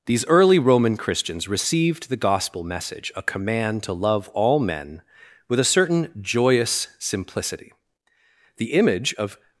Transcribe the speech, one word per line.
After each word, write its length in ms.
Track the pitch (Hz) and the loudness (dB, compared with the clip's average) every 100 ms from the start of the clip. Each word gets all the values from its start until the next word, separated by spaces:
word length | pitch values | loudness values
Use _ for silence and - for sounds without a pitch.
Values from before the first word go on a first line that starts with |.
| - | 0
These 180 | 120 | -2
early 320 | - 170 190 185 | 4 6 6 6
Roman 400 | 127 123 117 110 | 6 6 4 0
Christians 500 | - 90 - 85 101 | -2 -4 -4 -8 -4
received 600 | 101 - 165 165 160 - | -4 -2 0 0 -2 -8
the 80 | 123 | -2
Gospel 460 | 101 98 - 92 | 0 0 -2 -8
message, 480 | 85 87 - - - | -8 -8 -8 -10 -10
a 60 | - | -8
command 640 | - - 98 113 110 110 | -6 -4 -4 -2 -2 -4
to 100 | 104 | -6
love 360 | 87 104 107 98 | -2 0 0 -2
all 280 | 101 110 147 | 0 2 2
men, 440 | 104 76 71 82 _ _ - _ _ | 0 -4 -10 -16 _ _ -20 _ _
with 120 | 120 | 0
a 60 | |
certain 460 | 127 190 180 170 156 104 | 2 2 2 0 -2 -8
joyous 680 | 95 117 123 123 120 - - _ | -4 0 2 2 0 -4 -6 _
simplicity. 760 | - 98 92 - - 87 - _ _ _ _ _ _ _ _ - | -6 -6 -6 -8 -8 -10 -16 _ _ _ _ _ _ _ _ -10
The 160 | 117 | -2
image 400 | 151 214 92 131 | 2 2 0 -4
of 220 | - 104 - _ _ | -4 -8 -8 _ _